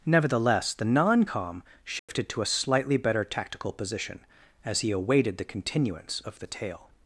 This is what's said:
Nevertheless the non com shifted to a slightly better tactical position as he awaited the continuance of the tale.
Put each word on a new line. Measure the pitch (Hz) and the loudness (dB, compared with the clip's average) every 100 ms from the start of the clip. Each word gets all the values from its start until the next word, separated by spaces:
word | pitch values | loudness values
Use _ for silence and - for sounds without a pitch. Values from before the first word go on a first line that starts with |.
Nevertheless | - 165 151 120 117 104 - | 4 4 4 2 4 4 2
the | - | -2
non | 110 131 180 233 | 2 4 4 4
com | 214 107 87 90 - - | 2 0 -6 -10 -14 -20
shifted | - - - - - | -12 -12 -6 -6 -4
to | - | -4
a | |
slightly | 101 - - 131 139 | -2 -2 0 0 2
better | 135 113 110 | 0 2 0
tactical | 104 - - - 98 | -2 -6 -6 -8 -8
position | - 101 107 - - _ - - _ | -6 -6 -6 -8 -12 _ -20 -20 _
as | 117 104 | -6 -2
he | 113 | 0
awaited | 95 98 139 113 92 | 0 4 4 4 -2
the | |
continuance | 90 101 - 156 123 80 - - | -8 -6 -2 0 0 -2 -10 -10
of | - - | -10 -12
the | 92 | -14
tale. | - 104 82 - _ | -10 -10 -10 -18 _